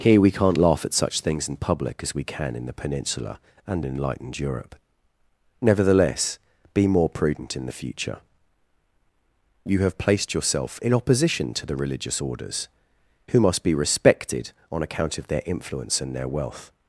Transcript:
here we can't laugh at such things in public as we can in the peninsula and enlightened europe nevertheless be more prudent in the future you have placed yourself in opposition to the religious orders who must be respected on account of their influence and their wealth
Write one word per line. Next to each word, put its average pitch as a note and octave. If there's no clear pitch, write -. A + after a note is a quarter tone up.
here A2
we G2
can't F#2+
laugh D#2+
at -
such -
things D#2
in C#2+
public C#2+
as -
we C#2+
can C#2
in A#1+
the B1
peninsula B1+
and E2+
enlightened C2+
europe C2+
nevertheless F#2+
be G2+
more F2+
prudent D2
in C2
the B1
future -
you F#2+
have F#2+
placed -
yourself D2
in A#2
opposition A#2+
to -
the D2
religious C2+
orders B1
who B2+
must F#2+
be E2+
respected -
on D#2+
account D#2
of -
their D2+
influence C2
and C2
their B1+
wealth C2+